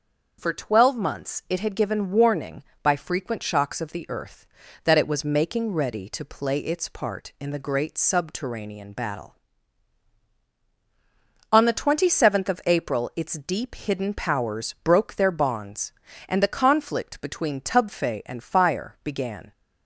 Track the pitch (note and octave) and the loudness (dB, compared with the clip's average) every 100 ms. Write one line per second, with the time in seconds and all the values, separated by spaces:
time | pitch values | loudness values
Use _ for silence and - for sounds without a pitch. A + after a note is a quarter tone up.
0 | _ _ _ _ E3+ D#3 - G#3+ B3+ B3 | _ _ _ _ -6 -6 2 6 6 4
1 | F3 G2 - - _ F#3 G#3+ G3 G3+ G#3+ | -2 -4 -10 -12 _ -2 -2 0 0 0
2 | F#3+ G3+ A#3 F#3+ F#2+ D#2+ - _ D3 C#3+ | 0 4 4 4 -4 -12 -18 _ 0 0
3 | - F3+ - A3+ - D#3 D3 - D#3 F3+ | 0 -4 -2 -6 0 0 0 -4 -6 -8
4 | - G#2 - - _ _ - - - D#3 | -6 -8 -8 -16 _ _ -20 -4 4 4
5 | C#3 D3 D3 D3 D#3 A3+ A3+ F3 C3 A2 | 4 -2 2 0 2 -2 -2 -2 -2 -4
6 | F#2+ - C#3+ - C#3 C#3+ - E3+ - - | -8 -10 -12 -6 -2 -2 -2 -6 -6 -6
7 | B2 G2 - _ C#3+ C#3+ C#3+ C#3 D#3 - | -8 -8 -14 _ -8 -6 -2 -2 -2 -4
8 | - F3+ D#3+ - C3 A2+ G#2+ G#2 G2+ G2+ | 0 0 -2 -8 -6 -6 -8 -10 -10 -6
9 | A2+ G2 - _ _ _ _ _ _ _ | -6 -6 -12 _ _ _ _ _ _ _
10 | _ _ _ _ _ _ _ _ _ _ | _ _ _ _ _ _ _ _ _ _
11 | _ _ _ _ _ A3 A#3 A3+ - D4+ | _ _ _ _ _ 6 6 2 0 2
12 | F4+ - A3 G3 F#3+ F3 - E3+ - B2+ | 2 4 4 4 -2 -2 2 0 2 -2
13 | A#2+ - D#3 D3+ - F#3+ A#3+ - - F#3+ | -2 -6 -6 -8 -6 -6 -6 -8 -4 -2
14 | G3 G3+ - C#3+ A#2 G#2+ - - D#3 F3 | -2 -4 -2 0 0 -4 -8 -4 4 4
15 | - - F#3+ D#3+ C#3 A2+ G2+ G#2+ - _ | 4 0 0 2 0 0 -8 -10 -10 _
16 | - - - F#3+ G3+ - C4 D4+ - C3+ | -20 -20 -2 0 2 4 4 4 0 -4
17 | - - C#3+ - D#3 C#3 - B3 G#3+ - | -4 -10 -10 -4 -4 -4 2 2 2 -4
18 | B2+ G#2+ - B2 - F#3 F3+ A2+ B1+ _ | -4 -4 -8 -12 0 2 4 2 -6 _
19 | - C#3 B2+ G2 G#2 _ _ _ | -8 -4 -6 -6 -14 _ _ _